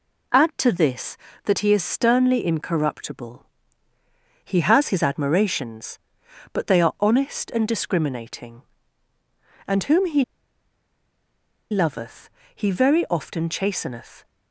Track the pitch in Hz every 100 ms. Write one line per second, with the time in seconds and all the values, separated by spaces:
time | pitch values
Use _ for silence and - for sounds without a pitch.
0 | _ _ _ 262 320 - 254 175 147 123
1 | - - - - - 202 208 208 - -
2 | 233 247 254 254 175 160 - 165 151 -
3 | - 139 117 127 _ _ _ _ _ _
4 | _ _ _ _ - 180 151 247 285 170
5 | 147 143 139 175 202 - 120 113 - -
6 | _ _ _ - - - - 180 170 -
7 | 208 240 269 - - 233 214 220 - 175
8 | 151 123 117 - 117 117 _ _ _ _
9 | _ _ _ _ _ _ - 196 - 330
10 | 370 294 254 _ _ _ _ _ _ _
11 | _ _ _ _ _ _ _ 202 160 -
12 | 117 - - _ _ - 202 185 262 320
13 | 330 165 - 165 160 - 196 190 135 120
14 | - - _ _ _